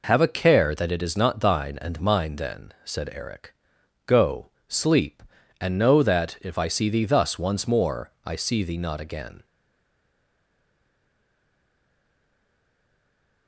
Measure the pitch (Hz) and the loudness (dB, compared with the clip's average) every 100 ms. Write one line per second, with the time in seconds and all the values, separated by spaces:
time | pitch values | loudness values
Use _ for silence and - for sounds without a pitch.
0 | - 123 165 - 165 135 76 78 87 87 | 2 2 2 2 4 6 4 0 -2 -2
1 | 87 101 123 113 107 80 71 71 82 82 | -4 0 0 2 0 0 -4 -8 -8 -4
2 | 95 104 80 73 69 50 50 - - - | 0 0 0 -6 -8 -8 -16 -20 -10 -8
3 | 73 - - - - _ _ _ _ _ | -8 -10 -12 -14 -20 _ _ _ _ _
4 | - 120 80 64 - _ _ - 156 156 | 4 6 6 0 -12 _ _ -4 2 2
5 | 71 _ - _ _ _ 92 92 117 151 | 2 _ -20 _ _ _ -4 2 4 6
6 | 117 87 82 - 92 87 85 - 107 113 | 4 2 -2 -8 -8 -4 -4 -2 -2 0
7 | 104 139 85 - 90 101 - 117 85 60 | 2 2 0 -2 -4 -2 0 0 0 -4
8 | - _ - 82 - 117 87 85 85 76 | -10 _ -12 -8 -4 -2 -2 -4 -6 -6
9 | 80 78 58 50 _ _ _ _ _ _ | -8 -10 -12 -16 _ _ _ _ _ _
10 | _ _ _ _ _ _ _ _ _ _ | _ _ _ _ _ _ _ _ _ _
11 | _ _ _ _ _ _ _ _ _ _ | _ _ _ _ _ _ _ _ _ _
12 | _ _ _ _ _ _ _ _ _ _ | _ _ _ _ _ _ _ _ _ _
13 | _ _ _ _ | _ _ _ _